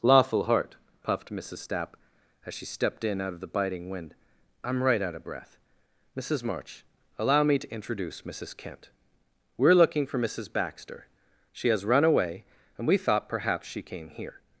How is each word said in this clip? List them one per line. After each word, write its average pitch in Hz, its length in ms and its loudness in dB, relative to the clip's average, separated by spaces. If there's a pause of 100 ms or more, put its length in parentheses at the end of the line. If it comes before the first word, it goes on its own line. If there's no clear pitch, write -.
"Lawful 120 420 6
heart!" 107 320 0 (260)
puffed - 260 -2
Missus 95 320 -8
Stapp, 87 320 -4 (540)
as - 80 -8
she - 100 -10
stepped - 380 -2
in 101 180 -2
out 95 120 -4
of 87 60 -12
the 85 140 -10
biting 95 380 -2
wind. 85 240 -8 (480)
"I'm 127 180 -2
right 127 200 2
out 90 120 -4
of 80 100 -12
breath. - 360 -12 (560)
Missus 131 280 -2
March, 92 400 -6 (360)
allow 139 240 2
me 147 160 2
to - 120 -8
introduce 104 540 -6
Missus - 300 -10
Kent. - 340 -14 (680)
We're 156 180 6
looking 156 320 4
for - 100 -4
Missus 117 320 -2
Baxter. - 560 -6 (460)
She - 160 -4
has 104 180 2
run 123 180 4
away, 104 420 2 (340)
and 117 80 -2
we 180 100 4
thought 107 320 0
perhaps 101 380 -2
she 101 160 -8
came 80 260 -12
here. - 320 -12 (180)